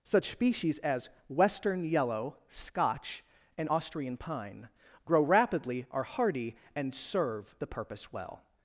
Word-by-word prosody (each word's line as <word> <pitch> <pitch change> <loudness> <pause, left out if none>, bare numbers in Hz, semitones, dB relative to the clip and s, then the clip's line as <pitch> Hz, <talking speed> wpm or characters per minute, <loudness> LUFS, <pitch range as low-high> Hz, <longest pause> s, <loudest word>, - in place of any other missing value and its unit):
Such 200 -3 +4
species 200 -12 +2
as 125 -4 -1 0.2
western 190 +3 +3
yellow, 135 -9 0
Scotch - - -2 0.3
and 155 -1 -3
Austrian 155 -5 -1
pine 115 - -8 0.4
grow 160 -1 +6
rapidly, 150 - +4
are 135 -1 -1
hardy, 130 - 0 0.2
and 135 -3 -3
serve 130 - -1
the - - -3
purpose - - -9
well. - - -10
155 Hz, 125 wpm, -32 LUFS, 125-185 Hz, 0.4 s, grow